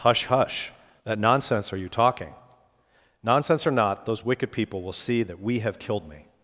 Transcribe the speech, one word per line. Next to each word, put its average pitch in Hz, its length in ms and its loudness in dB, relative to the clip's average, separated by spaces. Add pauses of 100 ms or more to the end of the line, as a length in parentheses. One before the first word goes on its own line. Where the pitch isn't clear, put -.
"Hush, 120 240 4
hush! - 460 0 (320)
that 110 160 -4
nonsense 113 520 2
are 95 60 -6
you 92 100 -8
talking?" 113 460 0 (880)
"Nonsense 143 460 2
or 151 40 2
not, 107 360 2
those 110 180 -4
wicked 127 260 -2
people 104 300 -4
will 92 120 -8
see 120 280 0
that 90 180 -6
we 117 200 -2
have 110 200 -4
killed 101 300 -6
me!" 73 160 -20 (200)